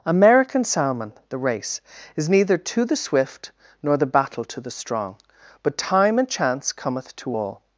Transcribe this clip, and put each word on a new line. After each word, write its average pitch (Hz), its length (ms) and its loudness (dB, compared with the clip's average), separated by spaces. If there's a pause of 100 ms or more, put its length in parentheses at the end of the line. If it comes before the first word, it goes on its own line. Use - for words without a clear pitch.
AMERICAN 233 560 4
SALMON 127 500 -2 (160)
The 131 80 -8
race 123 420 -4 (360)
is 151 120 -2
neither 190 300 4
to 233 280 -2
the 294 100 0
swift - 560 -2 (320)
nor 147 140 2
the 139 100 0
battle 131 380 0
to - 140 -12
the 120 120 -12
strong; 107 460 -6 (440)
but - 160 -2
time 202 400 2
and 262 100 0
chance 135 460 -4
cometh - 440 -8
to 123 200 -6
all. 104 280 -6 (160)